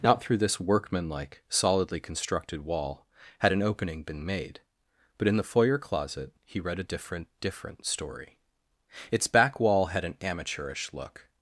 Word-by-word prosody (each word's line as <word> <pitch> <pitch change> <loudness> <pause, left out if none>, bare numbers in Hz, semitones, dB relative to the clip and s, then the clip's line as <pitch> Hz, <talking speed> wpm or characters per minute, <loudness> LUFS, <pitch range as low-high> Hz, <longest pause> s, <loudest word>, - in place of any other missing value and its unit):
Not - - +7
through 120 - +2
this 105 -2 +2
workmanlike, 90 -7 -1
solidly 95 0 +3
constructed 75 - -4
wall 70 -4 -4 0.3
had 100 - +6
an 95 +1 +3
opening 100 -7 -2
been 75 0 -9
made... 95 +1 -5 0.6
But 105 - +1
in 105 - +5
the 105 - +2
foyer 120 +4 +4
closet 65 - -5
he 100 - -6
read 85 +1 -4
a - - -3
different 85 -2 -7
different - - -6
story. - - -4 0.7
Its - - +3
back 135 - +6
wall 100 -4 +5
had 90 +1 -2
an 85 - -5
amateurish 85 -5 -4
look. - - -13
95 Hz, 160 wpm, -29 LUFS, 80-105 Hz, 0.7 s, Not